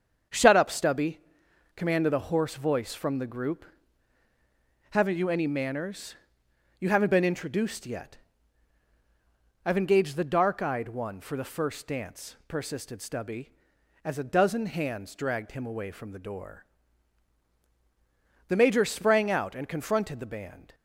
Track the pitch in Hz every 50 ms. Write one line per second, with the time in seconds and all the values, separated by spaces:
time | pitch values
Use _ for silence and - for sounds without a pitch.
0 | _ _ _ _ _ _ - - - 226 202 185 151 - - - - 156 139 135
1 | 147 160 156 - _ _ _ _ _ _ _ _ _ _ _ - 175 170 165 165
2 | 160 156 143 135 120 - 170 160 156 151 - 139 135 151 143 127 110 - - -
3 | - 147 139 131 127 120 117 123 123 139 170 - - - _ _ _ _ _ _
4 | _ _ _ _ _ _ _ _ _ _ _ _ _ _ _ _ _ _ - 208
5 | 202 196 180 170 185 180 170 175 160 147 143 139 135 135 135 143 165 196 202 -
6 | - - - - _ _ _ _ _ _ _ _ _ _ _ _ 185 185 214 202
7 | 208 190 190 185 180 180 180 - - 147 120 202 226 214 - - - 123 117 90
8 | - - - - _ _ _ _ _ _ _ _ _ _ _ _ _ _ _ _
9 | _ _ _ _ _ _ _ _ _ _ _ _ _ 175 180 196 196 - 196 190
10 | 185 147 139 156 175 139 170 170 180 202 190 - 185 151 131 120 117 113 113 123
11 | 120 107 98 92 - - 143 131 127 - - - 156 143 - - - - 147 131
12 | 104 87 - - - - - _ _ _ - 151 131 - 147 131 - - 123 107
13 | - - - 123 113 - 110 117 135 _ _ _ _ _ _ _ _ _ _ _
14 | _ 160 139 143 135 127 - 175 196 190 196 233 220 185 135 170 156 135 117 101
15 | 98 - - - 143 135 123 113 110 - - 135 123 117 113 110 101 98 87 -
16 | 117 107 95 95 92 104 101 92 95 - - - _ _ _ _ _ _ _ _
17 | _ _ _ _ _ _ _ _ _ _ _ _ _ _ _ _ _ _ _ _
18 | _ _ _ _ _ _ _ _ _ _ 180 196 240 269 208 240 202 - - -
19 | - 220 220 214 214 208 196 147 104 95 - 127 143 - 170 156 - - 214 220
20 | 202 - 147 120 123 107 113 107 98 87 90 90 87 - - _